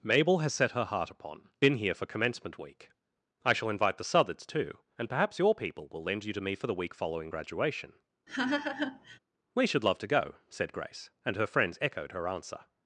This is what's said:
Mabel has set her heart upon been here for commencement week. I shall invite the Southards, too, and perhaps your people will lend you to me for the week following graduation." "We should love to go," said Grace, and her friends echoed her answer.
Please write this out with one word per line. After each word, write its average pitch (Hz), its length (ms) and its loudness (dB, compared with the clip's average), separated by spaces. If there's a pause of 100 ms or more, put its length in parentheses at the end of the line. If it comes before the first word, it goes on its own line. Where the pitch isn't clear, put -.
Mabel 151 360 6
has 151 120 0
set 127 200 2
her 120 140 0
heart 95 260 -2
upon - 380 -14 (100)
been 139 160 8
here 104 180 0
for - 140 -4
commencement 113 500 -4
week. - 320 -16 (560)
I 123 80 6
shall 113 160 0
invite 101 300 2
the 110 40 -6
Southards, - 440 2
too, - 300 -4 (200)
and 120 120 -4
perhaps 165 300 -2
your 202 140 4
people 78 380 -6
will 80 120 -10
lend 101 220 -2
you 107 80 -4
to 101 80 -4
me 98 140 -2
for - 120 -6
the 113 60 0
week 90 220 -4
following 80 340 -4
graduation." 80 680 -4 (1600)
"We - 140 2
should - 160 0
love 98 160 2
to 104 80 -6
go," 135 300 0 (120)
said - 240 -4
Grace, - 380 -10 (120)
and 110 120 -2
her 107 100 2
friends 98 380 0
echoed 82 300 -6
her 87 140 -4
answer. 90 340 -8 (240)